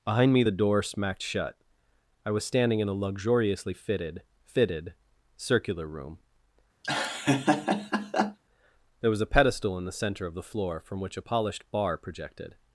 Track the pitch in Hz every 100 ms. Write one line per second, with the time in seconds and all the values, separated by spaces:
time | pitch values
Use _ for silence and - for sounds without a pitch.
0 | - 110 131 127 110 95 104 104 - -
1 | 98 95 - 101 76 - _ _ _ _
2 | _ _ 110 104 - 127 120 110 101 98
3 | 98 98 104 120 107 95 104 90 - 95
4 | 82 85 _ _ _ - 104 80 82 -
5 | _ _ _ _ - 120 - 85 78 76
6 | 69 90 _ _ _ _ _ _ - -
7 | - - - 139 - - - 208 - 214
8 | - - 214 - _ _ _ _ _ _
9 | 117 104 107 143 135 - 104 92 90 -
10 | 107 101 90 85 - 107 95 80 - 95
11 | 95 - - 117 107 - - 104 98 110
12 | - 82 76 - - - _